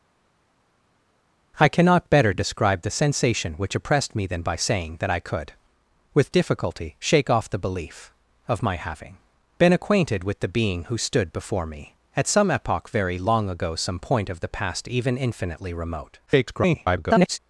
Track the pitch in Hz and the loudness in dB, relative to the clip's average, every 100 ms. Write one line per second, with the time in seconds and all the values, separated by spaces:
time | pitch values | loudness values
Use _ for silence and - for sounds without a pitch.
0 | _ _ _ _ _ _ _ _ _ _ | _ _ _ _ _ _ _ _ _ _
1 | _ _ _ _ _ - 151 - 175 180 | _ _ _ _ _ 2 4 6 6 4
2 | - 147 110 92 98 - 104 95 107 - | 4 4 4 2 -4 0 2 2 -2 0
3 | 147 - 127 110 87 78 98 110 - 143 | 0 2 0 0 -4 -4 -2 -4 0 0
4 | - 110 95 85 85 85 - 104 80 85 | 0 -4 -4 -4 -4 -4 -2 -2 -2 -6
5 | 95 87 - 101 - - _ _ _ _ | -2 -2 -4 -6 -8 -16 _ _ _ _
6 | _ 151 127 185 - 127 90 - 82 _ | _ 0 2 0 0 -2 -2 -6 -12 _
7 | - 143 135 117 - 98 95 92 76 - | 2 2 4 0 0 -6 -4 -6 -8 -14
8 | - _ _ _ - 117 110 87 87 80 | -20 _ _ _ -6 -2 -2 -4 -8 -10
9 | - 92 _ _ _ _ 175 175 - 208 | -14 -20 _ _ _ _ 4 4 2 0
10 | 156 98 92 98 104 117 110 87 - 113 | 2 -2 -2 -4 -2 0 0 -2 -4 -6
11 | - 131 87 98 - 98 80 73 69 _ | 0 0 0 -6 -4 -4 -4 -10 -16 _
12 | _ - - 208 202 127 - 90 - 110 | _ -4 2 2 2 0 -2 -4 -2 -2
13 | 92 90 92 113 101 87 85 80 - 90 | -2 -2 0 0 0 -4 -4 -4 -4 -6
14 | - 127 95 85 - - 98 - - 123 | -2 -2 -2 -6 -8 -4 -4 -6 -4 -2
15 | 120 127 127 - 92 82 95 85 82 80 | -2 -2 -4 -4 -6 -6 -8 -6 -6 -6
16 | 78 - _ 135 123 - 196 151 - 90 | -10 -20 _ 2 2 0 0 2 0 0
17 | - 208 180 - | 2 4 4 0